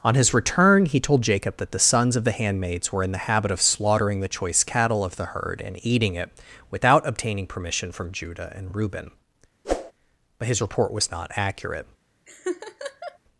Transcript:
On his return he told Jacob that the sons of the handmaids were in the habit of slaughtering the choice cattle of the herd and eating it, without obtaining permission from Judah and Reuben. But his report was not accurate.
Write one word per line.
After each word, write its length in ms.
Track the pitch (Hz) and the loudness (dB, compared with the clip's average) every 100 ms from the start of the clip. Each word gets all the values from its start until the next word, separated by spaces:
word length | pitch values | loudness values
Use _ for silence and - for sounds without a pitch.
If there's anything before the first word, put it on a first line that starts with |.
On 120 | 117 | 4
his 180 | 127 123 | 4 4
return 540 | 120 - - 190 196 180 | 4 2 4 6 6 6
he 120 | 139 | 2
told 220 | - 139 | 4 2
Jacob 360 | 113 98 - - | 4 0 0 -6
that 140 | - | -6
the 80 | 92 | 2
sons 360 | - 117 123 | 4 4 4
of 80 | 120 | 2
the 80 | 113 | 0
handmaids 600 | - 107 98 90 87 - | 0 0 0 -2 -4 -2
were 120 | 98 | -2
in 80 | 95 | -2
the 160 | 92 - | -4 0
habit 240 | 110 104 | 0 2
of 100 | 92 | 0
slaughtering 600 | - - 104 107 101 101 | 0 2 2 2 2 -2
the 60 | 95 | -4
choice 360 | - 92 - | -4 -2 0
cattle 400 | - 123 113 107 | 0 0 2 0
of 120 | 92 | -2
the 120 | - 90 | -4 -8
herd 340 | - - 90 | -6 -8 -8
and 160 | 101 92 | -10 -6
eating 320 | 117 120 107 | 0 2 2
it, 160 | 87 87 - - - - | 0 -8 -10 -20 -20 -12
without 360 | - 127 147 147 | 0 4 4 4
obtaining 380 | 117 117 101 | -4 -4 -4
permission 460 | 92 - 85 - 92 | -6 -8 -6 -6 -6
from 200 | - 90 | -8 -10
Judah 400 | 95 85 85 85 | -8 -10 -10 -12
and 200 | 101 92 | -10 -8
Reuben. 360 | 104 107 92 - _ _ _ _ _ - - - _ _ _ _ _ | -4 -4 -4 -12 _ _ _ _ _ -4 -4 -4 _ _ _ _ _
But 100 | 117 | -2
his 140 | 120 | -2
report 300 | 104 - 101 | -2 0 0
was 180 | 107 - | 0 -4
not 220 | 85 87 - | -4 -6 -2
accurate. 520 | 98 - 87 78 - _ _ _ _ - 370 359 427 _ 554 - 698 - _ | -2 -4 -8 -8 -10 _ _ _ _ -10 -8 -8 -12 _ -14 -12 -16 -16 _